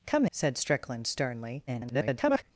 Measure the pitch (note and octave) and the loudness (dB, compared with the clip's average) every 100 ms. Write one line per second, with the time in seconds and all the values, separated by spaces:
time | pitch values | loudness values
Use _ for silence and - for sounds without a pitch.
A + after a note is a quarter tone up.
0 | - D4+ A#3+ - D3+ B2 - D3 - A#2 | 2 4 4 2 0 0 0 0 0 -6
1 | A#2 - C3 A#2 A2+ C3+ - A#2+ A#2+ B2+ | -6 -2 -2 -4 -8 -8 -6 -6 0 0
2 | C#3+ B2 D4 C4+ - | 0 2 2 2 0